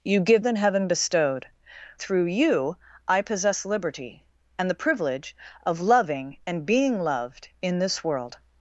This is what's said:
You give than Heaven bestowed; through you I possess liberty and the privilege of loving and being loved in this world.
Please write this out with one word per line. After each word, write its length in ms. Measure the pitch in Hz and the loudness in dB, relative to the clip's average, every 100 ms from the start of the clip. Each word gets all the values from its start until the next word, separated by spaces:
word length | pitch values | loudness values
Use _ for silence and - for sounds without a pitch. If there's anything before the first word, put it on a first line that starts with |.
You 160 | - 196 | 2 2
give 240 | 175 226 | 6 4
than 160 | 233 220 | 4 2
Heaven 300 | 208 196 190 | 2 2 0
bestowed; 600 | 170 - 170 143 131 - _ - - - | -2 0 2 0 -2 -8 _ -20 -20 -20
through 300 | - - 185 | -16 -2 0
you 520 | 175 190 320 175 135 180 - - - | 0 2 2 2 -2 -6 -18 -12 0
I 160 | 190 | 0
possess 420 | 202 202 202 196 | 0 0 0 -2
liberty 580 | 196 208 170 - 123 - _ _ _ - | -4 -4 -4 -8 -14 -16 _ _ _ -4
and 100 | 185 | -4
the 60 | |
privilege 600 | 180 302 262 151 131 - - - - | 0 -2 0 -2 -4 -8 -20 -20 -6
of 160 | - 165 | -4 -2
loving 560 | 185 247 170 135 135 - | 4 4 4 -4 -6 -10
and 180 | - 175 | -6 -6
being 380 | 151 240 277 214 | 0 2 2 0
loved 480 | 165 131 120 - - _ | 0 -2 -4 -10 -20 _
in 160 | 185 180 | -4 -2
this 240 | 185 - | -2 -2
world. 340 | 165 139 120 - _ _ | -2 -2 -4 -14 _ _